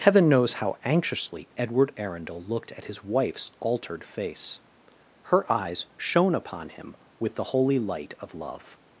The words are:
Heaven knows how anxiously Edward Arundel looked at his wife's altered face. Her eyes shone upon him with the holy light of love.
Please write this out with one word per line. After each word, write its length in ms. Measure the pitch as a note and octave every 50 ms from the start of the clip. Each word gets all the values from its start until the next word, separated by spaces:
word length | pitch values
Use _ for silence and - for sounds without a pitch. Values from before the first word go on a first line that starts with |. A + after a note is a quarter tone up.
Heaven 260 | - G3+ G3 G3+ F3
knows 260 | D#3 C#3+ B2+ B2 A#2+ -
how 240 | - A2 G2 - - -
anxiously 640 | A#2+ D3+ E3+ - - - - - - - D#2+ E2 _ _
Edward 360 | - A#2+ A2 A#2 B2+ C3+ C3 -
Arundel 460 | - G#2 G2 F2 E2+ E2 F2 E2+ F2
looked 300 | F2 G2+ A2+ A#2 - -
at 140 | - - -
his 180 | - G#2 - -
wife's 480 | G2 G#2+ C3 C3 F2 - - - - _ _
altered 440 | - A#2 A#2+ A#2 - - E2+ D#2+ -
face. 560 | - - A2+ G2+ F2 D2+ - - - - - _ _ _ _ _ - _ _ _ _ _ _ _
Her 200 | - F3+ F#3+ F#3+ -
eyes 360 | A2+ G#2+ F#2+ E2+ E2+ - - _ _
shone 380 | - - - - E3+ F#3 F#3+ E3
upon 360 | A2 - - - E2 D#2 D#2+
him 260 | - - - - - _ _ _ _ _
with 160 | A2+ G#2+ -
the 180 | - F#2+ - -
holy 240 | C3 C3 C3+ C#3
light 380 | B2+ A2+ G2 F2+ D#2 D2+ - - -
of 140 | - - -
love. 460 | D#2+ D#2 C#2 C2 C2+ - - - _ _ _ _ _